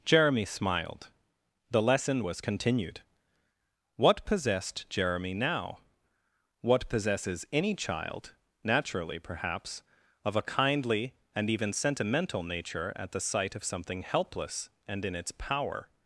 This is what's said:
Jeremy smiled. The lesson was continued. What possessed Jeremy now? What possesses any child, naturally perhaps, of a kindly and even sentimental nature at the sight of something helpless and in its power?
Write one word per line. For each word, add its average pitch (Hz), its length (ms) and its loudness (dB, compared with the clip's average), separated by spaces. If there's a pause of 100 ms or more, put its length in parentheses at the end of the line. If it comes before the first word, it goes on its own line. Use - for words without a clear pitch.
Jeremy 147 420 6
smiled. 90 640 -2 (600)
The 113 120 4
lesson 127 440 2
was 87 180 -4
continued. 104 640 0 (920)
What 147 300 6
possessed 123 640 -2
Jeremy 92 440 0
now? 101 460 -4 (800)
What 123 260 4
possesses 101 640 0
any 147 240 2
child, - 600 -6 (280)
naturally 101 540 0
perhaps, - 640 -6 (420)
of 104 120 0
a 107 80 4
kindly 131 720 0 (200)
and 107 140 0
even 107 240 0
sentimental 135 720 -2
nature 85 520 -6
at 95 160 -10
the 95 100 -4
sight 98 340 -2
of 107 80 -8
something 92 400 -6
helpless - 680 -4 (180)
and 101 160 -6
in 92 120 -4
its 87 160 -8
power? - 580 -4 (160)